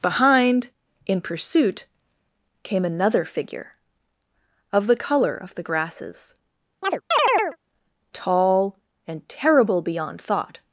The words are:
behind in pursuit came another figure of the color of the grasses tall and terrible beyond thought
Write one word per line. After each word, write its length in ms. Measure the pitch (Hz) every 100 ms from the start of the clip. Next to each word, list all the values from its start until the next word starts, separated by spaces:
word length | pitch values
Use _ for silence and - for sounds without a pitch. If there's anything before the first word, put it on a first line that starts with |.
behind 680 | 180 - 262 262 247 247 - _ _ _ -
in 120 | 190
pursuit 680 | - 170 - 330 226 - - _ _ _ _ _ _ _
came 220 | - 190
another 400 | 180 165 202 214
figure 480 | 160 - - - - _ _ _ _ _ _ _ _ _ _
of 160 | 202 208
the 80 |
color 400 | 240 - 285 185
of 200 | 117 180
the 80 | -
grasses 720 | 170 160 165 - 92 - - _ _ _ _ _ 392 - _ 640 508 427 381 330 _ _ _ _ _
tall 680 | - - 180 185 190 196 - _ _ -
and 200 | 160 -
terrible 540 | - 302 294 220 185
beyond 400 | 165 165 156 165
thought 380 | - 190 - - _